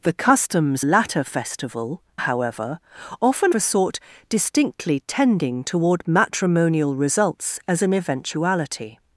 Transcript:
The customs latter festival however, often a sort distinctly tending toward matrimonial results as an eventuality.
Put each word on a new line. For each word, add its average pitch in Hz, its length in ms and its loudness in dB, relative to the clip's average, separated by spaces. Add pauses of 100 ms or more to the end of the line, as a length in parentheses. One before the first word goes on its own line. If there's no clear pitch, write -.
The 165 100 0
customs 156 720 2
latter 160 400 2
festival 120 760 -8 (140)
however, 123 640 -4 (420)
often 269 320 2
a 220 60 2
sort - 400 0 (300)
distinctly 208 720 0
tending 156 680 0
toward 170 420 0
matrimonial 165 880 2
results 143 720 0
as 175 140 0
an 196 100 2
eventuality. 156 1080 -4 (160)